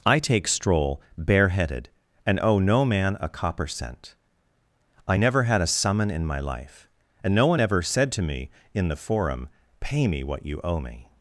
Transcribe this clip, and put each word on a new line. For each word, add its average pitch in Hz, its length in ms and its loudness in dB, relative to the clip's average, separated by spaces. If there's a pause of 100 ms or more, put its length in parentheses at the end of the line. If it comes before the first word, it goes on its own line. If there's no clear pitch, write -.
I 131 140 4
take 113 280 0
stroll 73 540 0 (160)
bareheaded 90 720 2 (360)
and 98 140 2
owe 107 200 2
no 107 260 4
man 98 340 0
a - 100 -6
copper 82 380 -4
cent. - 480 -12 (920)
I 95 100 2
never 123 280 4
had 117 180 2
a - 60 2
summon 104 440 0
in 82 140 -2
my 71 140 -4
life 65 500 -10 (340)
and 98 120 2
no 120 120 6
one 165 140 2
ever 101 240 2
said 127 300 0
to 107 80 -4
me, 69 280 -4 (240)
in 95 160 0
the 73 60 -2
forum, 71 540 -4 (320)
pay 139 260 0
me 73 160 -2
what 69 220 -6
you 73 180 -8
owe 85 160 -2
me. 62 300 -12 (120)